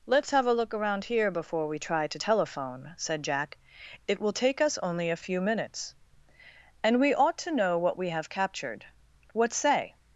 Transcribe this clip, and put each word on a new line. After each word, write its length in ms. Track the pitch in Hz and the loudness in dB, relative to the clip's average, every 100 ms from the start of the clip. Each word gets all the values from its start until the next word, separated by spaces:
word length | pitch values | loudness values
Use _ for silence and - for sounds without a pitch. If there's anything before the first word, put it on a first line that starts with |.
| - | 4
"Let's 240 | 262 - | 2 4
have 160 | 277 247 | 2 4
a 60 | |
look 200 | 233 226 | 2 0
around 300 | 208 208 196 | -2 -2 -2
here 260 | 202 233 208 | 0 2 2
before 380 | 170 165 165 156 | 0 -4 -4 -2
we 100 | 151 | -4
try 300 | - 165 151 | -2 -2 0
to 120 | 151 | -2
telephone," 760 | - 214 165 - 131 127 139 - | 2 2 2 -4 -8 -10 -14 -10
said 240 | - 156 | -6 -4
Jack. 340 | 151 139 147 - _ - - - - | -2 -2 -2 -10 _ -20 -20 -12 -4
"It 140 | 202 | -2
will 100 | 208 | -2
take 300 | 190 254 269 | 2 0 2
us 160 | 302 - | 0 0
only 260 | 180 170 170 | -4 -2 -2
a 80 | 165 | -4
few 240 | - 180 | -4 -2
minutes. 540 | 190 220 135 - - - - - - - - - - _ | 0 -2 -4 -10 -14 -16 -20 -20 -20 -20 -20 -20 -20 _
And 180 | 220 247 | 2 4
we 140 | 285 | 4
ought 240 | - 294 339 | 6 2 2
to 120 | 359 | -4
know 280 | 294 185 170 | 0 2 2
what 180 | 175 175 | 0 0
we 140 | 185 | -4
have 180 | 165 156 | -4 -6
captured. 560 | 196 190 - 131 104 - _ _ _ _ | -4 -2 -4 -10 -12 -18 _ _ _ _
What 200 | 214 233 | -2 0
say?" 420 | - 285 220 92 _ _ | 2 2 2 -2 _ _